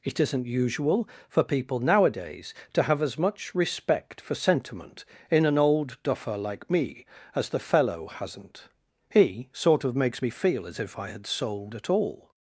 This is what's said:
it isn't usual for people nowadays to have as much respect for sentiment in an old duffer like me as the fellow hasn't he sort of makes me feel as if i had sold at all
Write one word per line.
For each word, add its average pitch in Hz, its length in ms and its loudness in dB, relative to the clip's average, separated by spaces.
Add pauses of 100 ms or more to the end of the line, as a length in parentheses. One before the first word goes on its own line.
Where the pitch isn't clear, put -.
it - 160 -4
isn't 131 280 0
usual 127 600 0 (220)
for 156 140 4
people 131 360 -2
nowadays 117 720 0 (200)
to 156 100 4
have 147 180 2
as 139 180 -2
much - 340 -2
respect - 680 -2
for - 140 -8
sentiment - 720 -2 (240)
in 160 160 6
an 147 120 2
old 147 460 2
duffer 117 340 -4
like 104 320 -8
me 160 360 -2 (300)
as 135 140 -2
the - 100 -4
fellow 104 480 0
hasn't - 600 -14 (420)
he 123 440 4
sort 156 300 4
of 123 120 -2
makes 131 280 0
me 127 80 0
feel 117 380 0
as 85 120 -10
if 107 200 -6
i 98 100 -8
had 104 180 -12
sold 107 480 -6
at 113 160 -6
all - 400 -2 (160)